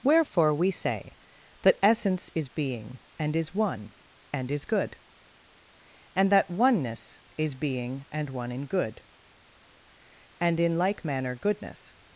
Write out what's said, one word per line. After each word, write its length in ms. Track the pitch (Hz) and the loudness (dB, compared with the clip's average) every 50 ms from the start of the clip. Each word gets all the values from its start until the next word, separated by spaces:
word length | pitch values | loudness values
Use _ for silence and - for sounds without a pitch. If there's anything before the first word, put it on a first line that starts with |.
| - | 4
Wherefore 500 | 262 311 330 320 - - 185 160 151 151 | 6 4 4 4 2 2 4 4 4 4
we 180 | 147 175 196 | 2 2 0
say 460 | 185 - - 131 113 101 - - - - - - - - - - - - | 0 0 -2 -2 -2 -4 -8 -12 -18 -20 -20 -20 -20 -20 -20 -20 -20 2
that 160 | - 190 - - - | 4 4 4 6 4
essence 480 | 208 226 - - 196 185 180 - - - | 4 4 4 2 0 0 0 -2 -4 -2
is 160 | 165 147 131 | -4 -6 -4
being 500 | - 160 147 135 127 113 110 113 127 - - - - - | -4 -4 -2 -2 -2 -6 -8 -12 -14 -14 -18 -20 -8 -4
and 160 | 156 151 151 | -2 0 0
is 180 | 165 160 - - | 0 -2 -2 -2
one 380 | 196 220 185 127 104 104 98 - - - - - - - - - | -2 0 0 -2 -6 -8 -14 -16 -20 -20 -20 -20 -20 -12 -8 -6
and 160 | 135 127 123 | -6 -2 -2
is 140 | 143 147 - | -4 -4 -2
good; 320 | - 220 202 131 - - - - - - - - - - - - - - - - - - - - - - - - - - | 0 0 0 0 -2 -8 -16 -20 -20 -20 -20 -20 -20 -20 -20 -20 -20 -20 -20 -20 -20 -20 -20 -20 -20 -20 -20 -20 -6 0
and 160 | - 196 190 | 0 2 4
that 180 | 196 196 - - | 4 4 2 2
oneness 720 | 175 185 240 269 247 180 135 117 113 - - - - - - - - | 0 2 2 4 4 2 0 -2 -4 -6 -6 -8 -10 -14 -20 -14 -4
is 180 | - 156 151 135 | -2 -2 -2 -2
being 500 | 127 151 143 131 123 123 123 131 139 139 - | -2 -2 -2 -2 -2 -2 -4 -6 -8 -8 -8
and 180 | - 151 151 135 | -6 -4 -4 -4
one 220 | 131 127 120 120 | -4 -4 -4 -4
in 140 | 123 131 143 | -4 -6 -4
good: 360 | 135 - 185 135 110 110 - - - - - - - - - - - - - - - - - - - - - - - - - - - - - | -2 0 0 0 -2 -6 -12 -20 -20 -20 -20 -20 -20 -20 -20 -20 -20 -20 -20 -20 -20 -20 -20 -20 -20 -20 -20 -20 -20 -20 -20 -20 -20 -6 -2
and 200 | 175 170 170 160 | 0 0 2 2
in 180 | 170 170 165 | 2 2 2
like 280 | 165 175 196 208 - - | 2 0 0 0 -2 -4
manner 300 | 156 139 131 131 127 127 | -4 -2 -2 -2 -4 -6
goodness. 580 | 123 - 202 208 - - - - - - - - - - - - | -2 -2 -2 -2 -2 -6 -12 -10 -12 -12 -12 -14 -20 -20 -20 -20